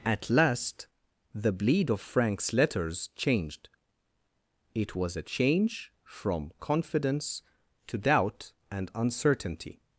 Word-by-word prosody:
At 110 -1 -1
last 125 -1 +3 0.5
the 110 0 +1
bleed 125 - +2
of 105 -4 +1
Frank's 110 -5 0
letters 85 +4 +1
changed. 100 - -1 1.1
It 105 -4 -3
was 90 -1 -2
a 80 - -4
change 175 - +1
from 85 -6 -5
confidence 150 -2 -1 0.5
to - - -4
doubt - - +2 0.2
and 95 -2 -5
uncertainty. 120 - -1
115 Hz, 110 wpm, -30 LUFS, 95-140 Hz, 1.1 s, last